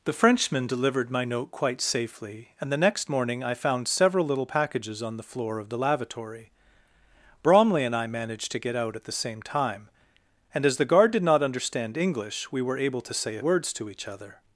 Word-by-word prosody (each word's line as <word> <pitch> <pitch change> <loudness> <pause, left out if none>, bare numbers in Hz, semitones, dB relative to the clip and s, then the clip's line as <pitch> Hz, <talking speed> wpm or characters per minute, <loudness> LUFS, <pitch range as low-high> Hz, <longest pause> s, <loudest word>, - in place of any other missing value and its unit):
The - - -2
Frenchman 230 - +4
delivered 130 0 -1
my 125 -1 -1
note 120 +2 -5
quite 130 -4 -2
safely, 110 -1 -4
and 145 -2 -7
the 140 - +1
next 200 +6 +3
morning 125 -4 -2
I 120 - -2
found 125 -1 -2
several 185 +2 +4
little 135 -3 -2
packages 125 -7 -2
on 115 -1 -7
the 115 - -11
floor 110 -3 -6
of 105 -1 -12
the 120 - -6
lavatory. 115 -5 -3 0.9
Bromley 185 -2 +7
and 120 -1 -1
I 115 0 -2
managed 115 -1 -6
to - - -3
get 120 +1 -4
out 115 -2 -3
at 110 - -11
the - - -12
same 110 -3 -4
time, 110 -8 -3 0.7
and 145 -1 0
as 135 -3 +4
the 145 - +2
guard 205 +9 +7
did 225 - +1
not 155 -4 +5
understand 125 -3 -3
English, 165 - -3
we 130 -2 -2
were 130 +1 -3
able 135 -2 -1
to - - -11
say 110 - -2
a 110 - -9
words 175 +3 +1
to - - -8
each 100 - -11
other. 100 0 -14
125 Hz, 210 wpm, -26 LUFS, 115-145 Hz, 0.9 s, Bromley